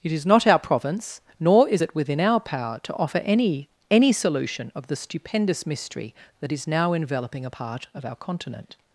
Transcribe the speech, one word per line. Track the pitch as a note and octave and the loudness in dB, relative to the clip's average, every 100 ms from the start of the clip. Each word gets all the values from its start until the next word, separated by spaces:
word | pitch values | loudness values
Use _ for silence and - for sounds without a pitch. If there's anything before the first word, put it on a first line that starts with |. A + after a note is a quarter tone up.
It | E3+ | -4
is | D#3 | -2
not | D#3+ A3+ A3+ | 6 6 8
our | E3 | 4
province | - B2+ C#3 G3 - - _ _ | 4 0 0 -6 -10 -16 _ _
nor | E3 G#3 C#4 | 6 6 6
is | F#3+ | 2
it | D#3+ | 0
within | D#3 D3 D3 | -2 -2 0
our | G3 A3+ | 2 0
power | - C3+ A#2 A2+ | -2 -6 -6 -8
to | - | -10
offer | - D#3 E3+ | -4 -2 -2
any | - A3 A3+ C#3 C#3+ _ _ | 0 2 2 -2 -8 _ _
any | G#3+ C4+ | 4 6
solution | A3+ F3+ C#3+ C3+ - F3+ - | 4 0 -2 -4 -8 -10 -10
of | B2+ | -8
the | D3 | -8
stupendous | - E3 - A3 G#3 E3 E3 | -6 -12 -4 -2 0 -2 -4
mystery | D3 - - A2 _ - _ | -6 -8 -10 -12 _ -20 _
that | C#3 | -6
is | D3 D#3 | -6 -2
now | D#3+ F3 | 0 0
enveloping | E3+ D3 C3+ A#2+ C#3 B2+ | 0 -2 -4 -4 -8 -10
a | |
part | - A#2 A#2+ - | -10 -8 -8 -10
of | F3 | -12
our | B2 A#2+ | -12 -10
continent. | - F3 - - - - _ | -8 -8 -8 -12 -16 -20 _